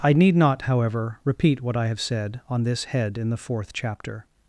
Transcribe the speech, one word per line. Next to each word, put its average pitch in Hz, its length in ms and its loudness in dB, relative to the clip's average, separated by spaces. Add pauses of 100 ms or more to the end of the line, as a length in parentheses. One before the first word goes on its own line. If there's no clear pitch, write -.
I 147 100 6
need 180 220 6
not, 147 280 4
however, 117 600 -2
repeat 139 380 2
what 120 160 -4
I 117 100 0
have 113 140 -4
said 110 480 -4
on 120 140 0
this 120 220 -2
head 110 340 -4
in 113 120 -2
the 117 80 -2
fourth 110 360 -6
chapter. 107 520 -8 (220)